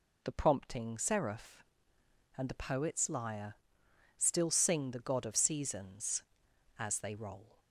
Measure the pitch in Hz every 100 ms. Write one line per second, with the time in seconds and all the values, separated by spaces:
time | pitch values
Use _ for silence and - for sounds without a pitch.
0 | _ _ - - 160 135 - 127 113 113
1 | - 214 123 107 - - - _ _ _
2 | _ _ _ - 131 131 - 135 160 -
3 | - 143 113 107 104 - _ _ _ _
4 | _ _ - - 165 - - 160 135 123
5 | - 127 113 - - 151 139 98 98 98
6 | - - - _ _ _ _ - 107 -
7 | 101 104 107 95 110 - _